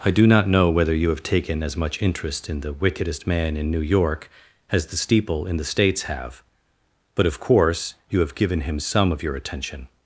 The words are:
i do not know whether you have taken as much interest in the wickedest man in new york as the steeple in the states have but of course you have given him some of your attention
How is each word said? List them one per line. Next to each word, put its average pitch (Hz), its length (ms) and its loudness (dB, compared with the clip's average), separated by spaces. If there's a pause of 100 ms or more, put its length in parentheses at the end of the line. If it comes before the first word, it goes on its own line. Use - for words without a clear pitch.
i 101 60 2
do 101 160 6
not 110 220 6
know 92 240 6
whether 82 240 2
you 82 140 2
have 76 120 -2
taken 82 400 -2
as 73 160 -4
much 80 240 -4
interest 85 480 -2
in 76 120 -6
the 73 120 -6
wickedest 85 540 -4
man 82 280 0
in 76 140 -2
new 80 120 0
york 80 500 0 (400)
as 87 160 0
the 95 100 -8
steeple 107 480 0
in 87 120 -4
the 78 60 -4
states 98 400 0
have 65 380 -10 (720)
but 90 140 2
of 82 120 -4
course 85 540 2 (160)
you 98 120 0
have 80 120 -2
given 90 280 0
him 73 180 -4
some 95 320 0
of 78 100 -4
your 73 140 -4
attention 71 540 -10 (160)